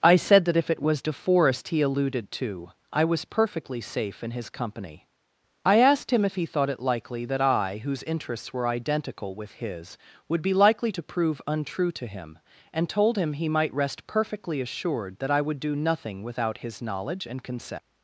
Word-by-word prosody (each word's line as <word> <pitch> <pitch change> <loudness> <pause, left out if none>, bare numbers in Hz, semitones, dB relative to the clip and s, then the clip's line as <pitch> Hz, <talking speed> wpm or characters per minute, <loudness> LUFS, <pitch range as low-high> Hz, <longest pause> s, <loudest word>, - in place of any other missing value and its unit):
I 170 +2 +11
said 195 +1 +7
that 170 -1 +2
if 165 0 +2
it 165 - -1
was 155 -2 +1
De 155 - -1
Forest 160 -6 +3
he 160 -2 +1
alluded 135 -5 0
to, 95 -9 -6 0.2
I 155 +1 +3
was 165 0 0
perfectly 165 - -1
safe 100 0 -5
in 115 - -5
his 120 -2 -7
company. 105 -9 -8 0.6
I 195 +3 +7
asked 270 +4 +6
him 230 -5 +4
if 195 - -1
he 180 -3 -2
thought 140 -3 0
it 135 - -6
likely 120 -1 -2
that 135 +2 -2
I, 105 -8 +2
whose 140 -1 -3
interests 150 -8 -5
were 125 -1 -2
identical 120 -5 -3
with 105 0 -10
his, 90 -7 -9 0.3
would 170 0 0
be 190 +2 +1
likely 215 +3 +6
to 185 -4 -5
prove 160 -3 -1
untrue 155 +4 -1
to 125 -6 -8
him, 85 -6 -12 0.3
and 165 +1 0
told 210 +2 +3
him 160 -5 0
he 155 +2 -2
might 155 -2 +1
rest 140 -1 -2
perfectly 210 -9 -2
assured 120 - -4
that 135 +2 -1
I 145 0 +4
would 150 -1 -3
do 150 0 -2
nothing 145 -10 -2
without 115 -2 -3
his 115 0 -9
knowledge 120 - -4
and 125 +2 -8
consent." 125 -1 -8
140 Hz, 200 wpm, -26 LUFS, 120-170 Hz, 0.6 s, I